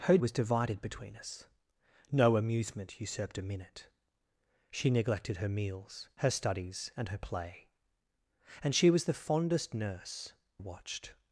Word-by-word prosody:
Her 180 0 +9
was 120 -10 +2
divided 120 -3 +1
between - - -10
us; - - -10 0.6
no 120 -5 +7
amusement 110 -2 -2
usurped 100 -1 -5
a 100 - -5
minute: 95 -1 -10 0.8
she 140 - +2
neglected 115 -5 +1
her 105 - -2
meals, 100 -1 -5
her - - +4
studies, 95 -1 -3
and 120 -5 -4
her 105 +1 -6
play; 90 0 -8 0.9
and 145 - +1
she 175 - +9
was 170 -2 +6
the 165 -2 -1
fondest 165 -2 +1
nurse 105 -5 -6 0.3
watched. - - -9
110 Hz, 140 wpm, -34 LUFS, 100-130 Hz, 0.9 s, Her